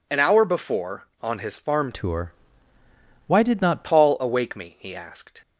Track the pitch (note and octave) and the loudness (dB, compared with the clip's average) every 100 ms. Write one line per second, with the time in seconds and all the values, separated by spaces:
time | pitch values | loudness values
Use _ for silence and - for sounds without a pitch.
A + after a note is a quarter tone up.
0 | _ C#3+ D3 G#3+ G#3 F3 - G#2+ F2+ G2+ | _ 0 4 4 4 -2 -2 -4 -4 -12
1 | - _ A#2 A2+ G#2 - - D3 C#3 - | -16 _ -6 -4 -6 -8 -4 -2 -2 -4
2 | F#2+ E2+ E2+ _ _ _ _ _ _ _ | -4 -4 -6 _ _ _ _ _ _ _
3 | _ _ - F#3 A#3 G#3 F3+ D#3 - D#3 | _ _ 0 2 2 2 0 -2 2 6
4 | D3+ C#3+ B2+ B2 A#2+ G#2+ F2 _ G2 F2+ | 6 4 0 0 -2 -8 -14 _ -14 -12
5 | E2+ - - - _ | -14 -18 -20 -20 _